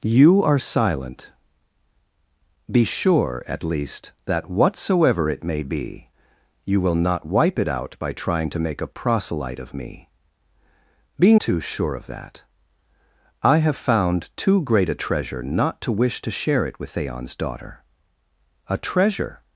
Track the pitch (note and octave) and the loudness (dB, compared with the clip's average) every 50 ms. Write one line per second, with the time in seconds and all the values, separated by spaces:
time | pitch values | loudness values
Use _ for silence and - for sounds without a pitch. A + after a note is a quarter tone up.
0 | - A2+ A2+ B2+ C#3+ E3 F#3+ G3+ - - D3 C3+ - - - C#3 A#2 G2 D#2+ C2+ | 0 4 6 8 8 8 8 6 4 2 2 2 0 -2 0 0 2 2 0 -2
1 | C2 B1+ B1+ - - - _ _ _ _ _ _ _ _ _ _ _ _ _ _ | -4 -8 -10 -12 -18 -20 _ _ _ _ _ _ _ _ _ _ _ _ _ _
2 | _ _ _ _ _ _ _ _ _ _ _ _ _ - G#2+ B2 A#2 - - - | _ _ _ _ _ _ _ _ _ _ _ _ _ 0 2 2 2 2 -2 -2
3 | - F#3+ F3+ C#3 F2+ C2 B1 A#1 - - C#2 C#2 - D#2+ E2 D2 D2 C#2 - - | 2 2 4 4 2 0 -4 -8 -6 -8 -8 -4 -2 -2 -2 -2 -4 -6 -10 -14
4 | - - _ _ _ - F2+ E2 - F2 F2+ F#2+ C3 F#3 - - - - F#3+ F3 | -16 -20 _ _ _ -2 -2 -2 -2 -4 2 2 2 2 2 -4 -2 0 2 4
5 | E3 C3+ G#2 E2+ D#2 D#2 D2 C2+ - E2+ D#2+ D2+ D2 C2+ D#2+ D2 B1 A1 G1+ G#1 | 4 4 4 2 0 -2 -2 -4 -4 -4 -4 -4 -4 -4 -4 -4 -6 -6 -10 -14
6 | - _ _ _ _ _ _ _ _ _ _ _ _ G2 G2 G2 F2+ F2+ E2+ E2 | -18 _ _ _ _ _ _ _ _ _ _ _ _ 0 0 2 2 2 2 2
7 | E2+ F2+ F2+ F2 - D#2 F2+ A2+ D3 F#3 F#3+ - G2 D#2+ C2+ B1+ B1+ - - _ | 2 2 0 -2 -4 -2 0 2 2 2 0 -2 -2 -2 -2 -4 -6 -8 -10 _
8 | - D2 C#2+ - - - E2+ E2 D#2+ D#2 - E2+ E2 D#2+ D2 - D#2 - _ - | -6 -6 -6 -4 -4 -2 -2 0 -2 -2 -2 -2 -2 -2 -4 -6 -8 -10 _ -6
9 | - B2 A#2 A2 - - E2+ D2+ C2+ B1+ B1+ B1+ B1+ - - C#2 B1 A1+ G1+ - | -2 0 0 0 -2 -4 -6 -6 -4 -6 -8 -10 -12 -10 -10 -10 -10 -10 -14 -16
10 | - _ _ _ _ _ _ _ _ _ _ _ _ _ _ _ _ _ _ _ | -20 _ _ _ _ _ _ _ _ _ _ _ _ _ _ _ _ _ _ _
11 | _ _ _ - D#3+ G#3+ A3+ G#3+ - - F#2+ E2 - - - - F#2 D2+ C#2 A#1+ | _ _ _ 4 6 6 6 6 4 2 0 0 -2 -6 -4 -4 -2 -2 -4 -6
12 | - - A#1 G1+ G1+ G1+ _ - _ _ _ _ _ _ _ _ _ _ _ _ | -8 -12 -12 -12 -12 -16 _ -20 _ _ _ _ _ _ _ _ _ _ _ _
13 | _ _ _ _ _ _ _ _ - A#2+ C#3+ E3 D#3 D#3 C#3 - - - A#2 G#2+ | _ _ _ _ _ _ _ _ 2 2 4 4 2 0 -2 0 0 0 2 2
14 | F#2+ F2 F2+ F2 - - _ - - F#3+ G3 G3 D3+ A#2 A2+ G#2 F#2 D#2+ D2 - | 2 2 0 0 -4 -6 _ -2 0 2 2 2 2 2 2 2 4 2 -2 -4
15 | - - F2 D2+ C#2 - - B1+ A#1+ C2+ D2+ G2 B2+ D#3+ - _ - C#3 A2 G2 | -4 -4 -2 -4 -2 -4 -8 -6 -4 -2 0 0 0 -2 -4 _ -6 -4 0 0
16 | A#2+ B2 - - - - - - - D#3 D3 B2+ E2+ C2+ - _ D2+ C#2 - F#2 | 0 -2 -2 -6 -8 -8 -8 -4 -2 0 0 0 0 -2 -4 _ -12 -6 -4 -6
17 | D2+ C2+ B1 B1 B1 B1 - - D#2+ C#2 A#1+ - - G#1+ A1 - _ _ _ _ | -4 -4 -6 -8 -10 -12 -8 -6 -6 -6 -6 -8 -12 -16 -18 -20 _ _ _ _
18 | _ _ _ _ _ _ _ _ _ _ _ _ _ - G2 F#2 - - - F3+ | _ _ _ _ _ _ _ _ _ _ _ _ _ -4 -4 -4 -4 -2 0 2
19 | F#3+ G#3+ G3 - D2 A1 - - _ _ _ | 2 2 0 -2 -6 -6 -6 -16 _ _ _